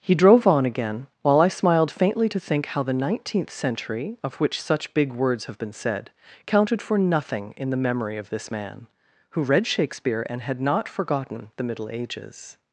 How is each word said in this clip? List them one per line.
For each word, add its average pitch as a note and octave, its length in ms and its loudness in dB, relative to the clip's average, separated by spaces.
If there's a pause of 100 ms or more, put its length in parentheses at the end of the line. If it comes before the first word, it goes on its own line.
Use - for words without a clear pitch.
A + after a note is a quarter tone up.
He F#3 120 4
drove G3 320 8
on C#3+ 180 6
again, A#2 400 -4 (160)
while C#3+ 180 6
I E3+ 80 6
smiled E3 440 2
faintly A3 380 0
to G3+ 100 -4
think D3 280 -2
how - 140 -4
the C3 120 -2
nineteenth D#3 580 -2
century, B2+ 720 -6
of - 160 -8
which - 220 0
such - 340 -4
big C#3+ 180 0
words B2 320 -2
have G#2 140 -12
been G#2 140 -6
said, G#2 360 -4 (380)
counted G#3 340 2
for G#3+ 160 -2
nothing D3 580 0
in C3+ 140 -6
the C3 80 0
memory B2 400 -2
of G#2+ 140 -10
this - 200 -8
man, G#2 380 -8 (440)
who E3 120 -2
read C#3 240 2
Shakespeare A#2+ 640 -2
and A#2+ 140 -8
had B2+ 180 -6
not D3 260 0
forgotten B2+ 680 -6
the B2+ 80 -4
Middle A2 240 -6
Ages. A2+ 680 -10 (140)